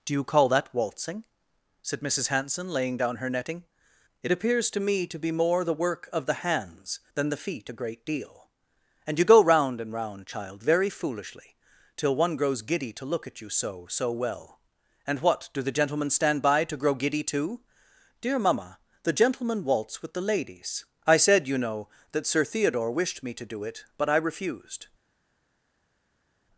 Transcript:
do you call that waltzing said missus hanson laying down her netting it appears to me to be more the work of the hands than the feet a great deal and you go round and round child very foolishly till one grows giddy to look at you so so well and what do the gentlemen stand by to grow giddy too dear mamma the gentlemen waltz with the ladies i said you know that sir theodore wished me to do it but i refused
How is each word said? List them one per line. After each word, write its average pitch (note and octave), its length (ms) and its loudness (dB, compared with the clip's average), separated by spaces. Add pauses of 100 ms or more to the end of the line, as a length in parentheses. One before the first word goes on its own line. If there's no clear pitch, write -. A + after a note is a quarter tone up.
do D3 100 -4
you C#3 100 0
call C#3 260 6
that C3+ 240 2
waltzing B2+ 520 -4 (580)
said - 180 -6
missus C#3 260 -2
hanson C#3+ 420 -2
laying B2+ 280 -2
down A#2+ 200 -2
her B2+ 120 -4
netting C#3+ 360 -6 (580)
it - 80 -2
appears A3+ 400 0
to G#3 80 -4
me G3 280 0
to E3+ 120 -10
be E3 120 -2
more E3+ 320 0
the E3 120 0
work E3+ 360 -4
of D#3 140 -4
the C#3 160 -2
hands A#2+ 580 -4 (140)
than D3 160 -2
the D3 80 -4
feet C#3 340 -10
a B2+ 40 -12
great A2+ 320 -8
deal - 440 -8 (580)
and D#3 120 -2
you E3+ 60 4
go A3 180 10
round D3 380 4
and A2 120 -8
round G#2+ 320 -6
child G2+ 380 -10
very F3 260 4
foolishly - 680 -8 (400)
till C#3 180 2
one D#3+ 220 2
grows C3+ 260 0
giddy C3+ 300 -2
to - 120 -12
look D3+ 220 -4
at - 140 -14
you G#2+ 80 -12
so F#2+ 380 -6
so A#2+ 260 -2
well A#2 480 -6 (440)
and C#3+ 160 -4
what D#3+ 320 2
do C#3 80 -2
the B2+ 120 -2
gentlemen D3 380 0
stand D3+ 300 2
by C#3+ 220 4
to D#3 140 -4
grow D3 180 2
giddy C#3+ 300 -2
too E3 360 -4 (600)
dear C4 180 -2
mamma A#2 400 0 (240)
the E3 100 0
gentlemen A3+ 520 2
waltz A#2+ 360 0
with D#3+ 120 -10
the F3+ 80 -6
ladies D3+ 640 -4 (220)
i D#3+ 100 10
said F3 320 6
you C3+ 80 0
know A2 320 -4 (220)
that D#3 160 -2
sir D#3 180 2
theodore C3 460 0
wished E3+ 320 -4
me B2 100 -8
to A2+ 140 -12
do G#2 180 -6
it - 220 -10 (100)
but D3 140 0
i D3+ 60 4
refused D#3+ 720 -4 (1700)